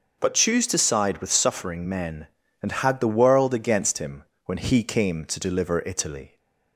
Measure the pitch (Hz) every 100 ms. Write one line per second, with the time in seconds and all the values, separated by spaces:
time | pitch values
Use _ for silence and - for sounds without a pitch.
0 | _ _ - - - 240 233 - - 113
1 | 101 87 98 - 127 - 92 85 87 95
2 | 85 78 69 _ _ _ 104 - 135 131
3 | 117 110 123 135 131 123 117 104 - -
4 | 73 69 _ _ - 90 - 127 107 120
5 | 98 82 78 - 95 90 85 87 - 95
6 | 78 71 67 _ _ _ _